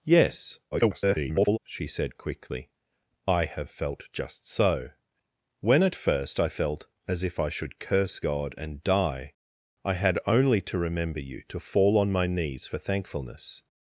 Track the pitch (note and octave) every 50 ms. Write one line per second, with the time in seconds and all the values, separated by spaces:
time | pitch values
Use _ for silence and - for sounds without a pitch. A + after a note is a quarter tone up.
0 | _ D#3 E3 E3+ A2+ D2 - - - - - _ _ _ - - - G#2+ F#2+ -
1 | - G2 - D#2 C#2+ C2+ D#2 E2 - G2+ A2 A2 _ - - - D#2 D2 - -
2 | D2+ C#2 - - - D#2 D2 _ - - C2+ B1+ - _ _ _ _ _ _ _
3 | _ _ _ _ _ - F2+ E2+ E2+ D2+ - - D2 - - - D#2+ C#2+ C#2+ -
4 | - - - - C2+ C2+ - - _ - - - G#2+ F#2+ E2 C#2 B1 C#2 _ _
5 | _ _ _ _ _ _ _ _ _ _ _ _ - G#2+ B2+ D#3+ F#3+ F#3 - -
6 | - F#2 D2+ C#2 C#2+ - - - E2+ D#2+ - - E2 D2 D2+ D2+ - _ _ _
7 | _ - F#2 E2+ F#2 F2 - - D#2+ D2+ - - - C#2+ - _ - - G2 G2
8 | G2 F#2+ - - - D#2 D2 C#2+ C#2+ D2 - - D#2+ D#2 D2+ D2 _ F#2+ F#2 G2+
9 | F#2+ D#2+ C2+ C2+ C2+ D2+ _ _ _ _ _ _ _ _ _ _ _ F#2+ F#2 F2
10 | G2+ F#2+ F2 - - G2 G#2 A#2+ C3+ C3+ A#2+ G2 - - - F#2 E2+ E2 E2+ E2+
11 | E2+ E2 D2+ D2 C#2 C2+ B1+ - - _ - F2+ - - - G2+ G2 G2+ G#2+ G#2
12 | G2+ G2+ G2 F#2 F2+ F2+ F2+ F2+ E2 D2 C2 C2 - - - - - - G2 G2
13 | F#2 - - E2 C2 A#1 - - - - - - _ _ _ _